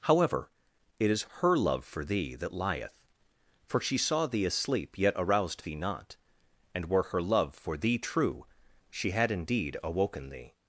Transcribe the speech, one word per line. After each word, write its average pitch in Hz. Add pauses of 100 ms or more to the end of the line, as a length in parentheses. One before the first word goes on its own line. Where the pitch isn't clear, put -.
However, 156 (500)
it 107
is 107 (180)
her 180
love 71
for -
thee 76
that 80
lieth; 90 (720)
for -
she -
saw 160
thee 110
asleep 90
yet 98
aroused 92
thee 78
not 82 (580)
and 85
were 92
her 90
love 90
for -
thee 117
true, 120 (440)
she -
had 113
indeed 90
awoken 82
thee. 64 (140)